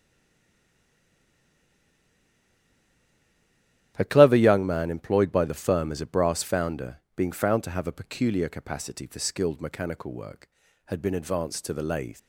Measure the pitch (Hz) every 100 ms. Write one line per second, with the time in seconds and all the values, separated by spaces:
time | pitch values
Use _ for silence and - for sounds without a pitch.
0 | _ _ _ _ _ _ _ _ _ _
1 | _ _ _ _ _ _ _ _ _ _
2 | _ _ _ _ _ _ _ _ _ _
3 | _ _ _ _ _ _ _ _ _ -
4 | - 143 143 120 110 101 95 82 82 82
5 | - 98 98 92 82 78 - 90 80 76
6 | 80 92 85 82 - 92 85 78 62 65
7 | _ - 90 - 104 107 85 92 85 -
8 | - - 120 98 80 80 - 71 - -
9 | 69 - - - 90 71 80 - 87 80
10 | - 60 50 - - _ _ _ _ 90
11 | 95 90 76 92 80 - - 76 78 80
12 | 62 55